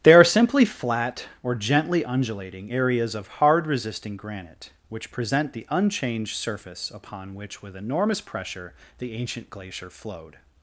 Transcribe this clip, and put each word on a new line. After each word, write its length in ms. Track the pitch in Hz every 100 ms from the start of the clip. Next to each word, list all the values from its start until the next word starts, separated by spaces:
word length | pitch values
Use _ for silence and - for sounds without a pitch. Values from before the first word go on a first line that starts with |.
They 100 | 156
are 100 | 170
simply 420 | 170 214 240 277
flat 600 | 233 - 123 117 120 - - -
or 100 | 127
gently 500 | 117 104 143 156 175
undulating 720 | 123 127 117 101 95 92 101
areas 440 | 127 127 123 113
of 120 | 107 101
hard 400 | - 147 165 156
resisting 480 | 135 110 101 107
granite, 560 | 98 107 104 85 - - _ _
which 220 | 113 -
present 420 | - 110 139 147
the 140 | 117 -
unchanged 680 | 165 202 - 127 113 107 -
surface 520 | - 104 92 90 -
upon 400 | 104 - 98 95
which 260 | 98 101 -
with 140 | 101
enormous 460 | 92 107 151 214 208
pressure 540 | - 101 92 95 87 - - _
the 140 | 123
ancient 360 | 110 120 120 107
glacier 380 | 101 95 - 90
flowed. 480 | - 110 87 80 76 _ _